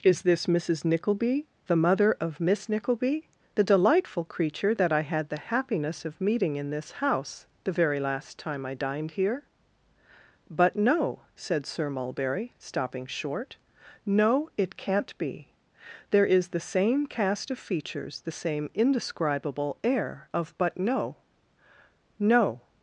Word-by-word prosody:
'Is 180 Hz, -3 st, +5 dB
this 175 Hz, -2 st, +3 dB
Missus 170 Hz, -3 st, +1 dB
Nickleby 205 Hz, -, +1 dB, 0.2 s
the 175 Hz, -, +3 dB
mother 190 Hz, +6 st, +5 dB
of 160 Hz, -1 st, -4 dB
Miss 185 Hz, +6 st, +1 dB
Nickleby 245 Hz, +8 st, 0 dB, 0.3 s
the 210 Hz, -, +5 dB
delightful 200 Hz, -, +5 dB
creature 170 Hz, +5 st, 0 dB
that 180 Hz, -7 st, +2 dB
I 150 Hz, -, +4 dB
had 155 Hz, 0 st, -2 dB
the 150 Hz, 0 st, -5 dB
happiness 175 Hz, -, -2 dB
of 160 Hz, +4 st, -8 dB
meeting 200 Hz, -6 st, +1 dB
in 145 Hz, 0 st, -4 dB
this 150 Hz, +1 st, -6 dB
house 280 Hz, 0 st, -2 dB, 0.2 s
the 190 Hz, -, 0 dB
very 160 Hz, -5 st, +2 dB
last 135 Hz, 0 st, -4 dB
time 145 Hz, -3 st, -5 dB
I 130 Hz, +1 st, -5 dB
dined 145 Hz, +4 st, -4 dB
here? 205 Hz, -, 0 dB, 1.1 s
But 180 Hz, +4 st, +3 dB
no;' 245 Hz, +10 st, +2 dB
said 155 Hz, -7 st, -3 dB
Sir 155 Hz, -3 st, -3 dB
Mulberry, 135 Hz, -, -3 dB
stopping 130 Hz, 0 st, -5 dB
short. 150 Hz, -, -5 dB, 0.5 s
'No, 220 Hz, +9 st, +4 dB
it 195 Hz, -4 st, -1 dB
can't 200 Hz, +1 st, -2 dB
be. -, -, -6 dB, 0.6 s
There 200 Hz, -1 st, +7 dB
is 185 Hz, -2 st, +4 dB
the 170 Hz, -1 st, -3 dB
same 230 Hz, -, +2 dB
cast 205 Hz, -1 st, -1 dB
of 260 Hz, -, -3 dB
features, 160 Hz, -5 st, -5 dB
the 165 Hz, -, -6 dB
same 150 Hz, -3 st, -4 dB
indescribable 150 Hz, -, 0 dB
air 240 Hz, -1 st, -1 dB
of 170 Hz, -2 st, -3 dB
But 180 Hz, 0 st, 0 dB
no; 240 Hz, +8 st, -1 dB, 1.0 s
no. 210 Hz, -, +4 dB
180 Hz, 145 wpm, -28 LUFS, 150-215 Hz, 1.1 s, There